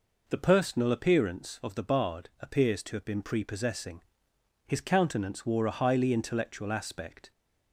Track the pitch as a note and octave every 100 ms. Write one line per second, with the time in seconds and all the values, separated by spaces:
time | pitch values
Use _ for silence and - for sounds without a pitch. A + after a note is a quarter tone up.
0 | _ _ _ C3+ - G3 F3 - A#2+ A#2+
1 | F3+ F3 G2 F2 - - A2+ G2 G2+ C3+
2 | G2 E2+ - _ - C#3 B2+ G2+ - G#2+
3 | - G2+ - A2+ G2 G2 A#2+ F#2+ - E2+
4 | _ _ _ _ _ _ _ C#3 - F#3+
5 | F3 A2+ F#2+ G2 A#2+ A2+ A2 - B2+ C3
6 | B2+ A#2 - A#2 - - G#2 G#2+ - -
7 | E2 - - _ _ _ _